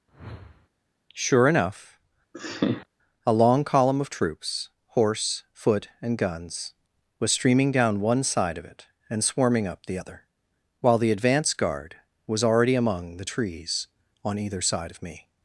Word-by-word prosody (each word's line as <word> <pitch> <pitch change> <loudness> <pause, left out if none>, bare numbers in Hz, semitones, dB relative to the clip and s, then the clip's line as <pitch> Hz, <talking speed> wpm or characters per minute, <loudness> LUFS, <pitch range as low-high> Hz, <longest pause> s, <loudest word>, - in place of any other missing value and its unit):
Sure - - +4
enough, - - 0 1.3
a 120 - +4
long 120 +6 +5
column 135 -1 +3
of 140 - -4
troops 80 - -4 0.2
horse, 110 0 0
foot, 100 - 0
and 120 0 -3
guns 85 -5 -5 0.5
was 110 -1 +1
streaming 130 +4 +4
down 115 -6 +2
one 120 +5 +1
side - - 0
of - - -11
it - - -21 0.2
and 110 -1 -2
swarming 120 -2 +2
up 85 - -10
the 95 -2 -6
other, 90 - -13 0.5
while 120 -3 +5
the 115 -1 +2
advance 130 +9 +3
guard 70 -2 -4 0.3
was 110 +1 -1
already 120 +3 +4
among 90 -8 -2
the 100 - -11
trees 85 -8 -4 0.4
on 105 -1 -3
either 105 -3 -6
side - - -1
of - - -19
me. - - -14
115 Hz, 145 wpm, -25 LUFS, 100-125 Hz, 1.3 s, long